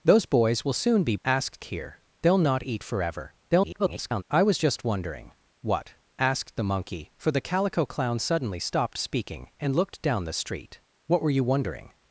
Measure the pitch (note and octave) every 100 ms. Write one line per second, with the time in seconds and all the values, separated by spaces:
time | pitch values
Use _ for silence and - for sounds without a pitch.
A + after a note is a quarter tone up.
0 | D#3 A3 - C3 A2+ A#2 C#3 - A#3+ A3
1 | C3 G2+ - C3 - - - E2+ D2 -
2 | _ _ E3 F#3+ D3+ C3 C3+ A2 - G#2+
3 | E2+ - - _ _ F3 F#3+ - G3+ -
4 | - G#2+ - D#3 G#3 F3+ D3+ - A#2+ G2
5 | E2+ C2+ A#1 _ _ _ A2 F#2 - -
6 | _ - C3 C3 - - G2+ G2 - E2+
7 | D2+ _ D#3+ C3+ - F#3 G3+ - D3+ -
8 | B2+ A#2+ - E3 B2 F2+ - D#3+ A#2+ -
9 | - C3 - - B2 _ C#3+ C3+ F#3+ -
10 | D3+ A2+ E2 - - E2 - - _ _
11 | - - D#3 C3+ A#2+ C#3 G2+ C#2 - _
12 | _